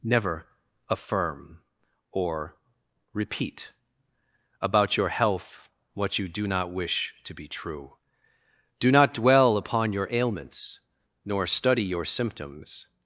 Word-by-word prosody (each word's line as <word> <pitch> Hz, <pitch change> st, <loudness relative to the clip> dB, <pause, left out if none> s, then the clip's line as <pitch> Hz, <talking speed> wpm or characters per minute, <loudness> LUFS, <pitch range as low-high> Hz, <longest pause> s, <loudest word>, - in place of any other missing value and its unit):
"Never 100 Hz, -9 st, 0 dB, 0.4 s
affirm 80 Hz, +3 st, -3 dB, 0.5 s
or 80 Hz, -5 st, -4 dB, 0.6 s
repeat 105 Hz, 0 st, -5 dB, 0.9 s
about 100 Hz, 0 st, +3 dB
your -, -, +2 dB
health -, -, -1 dB, 0.2 s
what -, -, -1 dB
you 95 Hz, -, -3 dB
do 105 Hz, +5 st, -4 dB
not 90 Hz, -2 st, -1 dB
wish 90 Hz, -2 st, -2 dB
to -, -, -9 dB
be 75 Hz, -, -14 dB
true. 70 Hz, -2 st, -9 dB, 0.8 s
Do 125 Hz, -, +5 dB
not 140 Hz, +1 st, +7 dB
dwell 125 Hz, -1 st, +6 dB
upon 110 Hz, +2 st, -1 dB
your 100 Hz, 0 st, -2 dB
ailments, 120 Hz, -, -2 dB, 0.4 s
nor 100 Hz, -2 st, -2 dB
study 125 Hz, +6 st, +3 dB
your 90 Hz, -3 st, -3 dB
symptoms. 75 Hz, -, -2 dB
100 Hz, 115 wpm, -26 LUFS, 85-115 Hz, 0.9 s, not